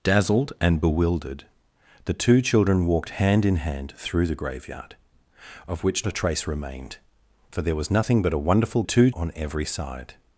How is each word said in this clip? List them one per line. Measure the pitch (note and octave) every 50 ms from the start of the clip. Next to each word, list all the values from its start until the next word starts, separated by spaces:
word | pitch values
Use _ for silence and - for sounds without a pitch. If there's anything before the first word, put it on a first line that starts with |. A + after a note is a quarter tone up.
| _
Dazzled | F#2+ F#2+ G#2 F#2+ - G#2 A#2 C#3 - - _
and | F2 F2 E2+ D#2
bewildered, | E2 E2 D#2 E2 E2+ E2+ F2 D#2+ - C2+ C#2 C#2+ - _ _ _ _ _ _ _ _ _ _ _ -
the | -
two | F2+ - - - A#2+ B2+
children | B2 - - A2 G2+ F#2+ F#2+ F#2 F2
walked | E2+ E2+ D#2+ D#2 -
hand | - - G2 G2 G2+ G#2+ G2+
in | G2+ F#2+
hand | E2 D2 E2+ C#2+ C#2 C#2 C#2+ -
through | - - - - F2 F2+
the | E2 D2+
graveyard, | C#2+ C#2+ C2+ C2 B1+ - - C2 B1 - - - _ _ _ _ _ _ _ _ _ - - - - -
of | - F2+ E2
which | - F#2+ F#2 - -
a | G2
trace | - - - F2 D#2 - -
remained, | D#2+ D2+ D2 C#2+ C2+ C2 C2 C2 - - - _ _ _ _ _ _ _ _ _ _
for | - F#2
there | D#2+ E2+ D#2+
was | D#2 D2+ -
nothing | G2+ A2 A2 - B2 A2+
but | F2+ E2+ D#2
a | D2
wonderful | C#2+ D#2+ F#2 A2 A2 - - A#2+
two | G#2+ - - A#2 A#2+ C3 B2
on | E2+ E2 E2 -
every | E2 D#2 D2 D#2 D2+ D2+
side. | - - - D#2 C2+ B1+ B1+ B1 - - _ _ _ _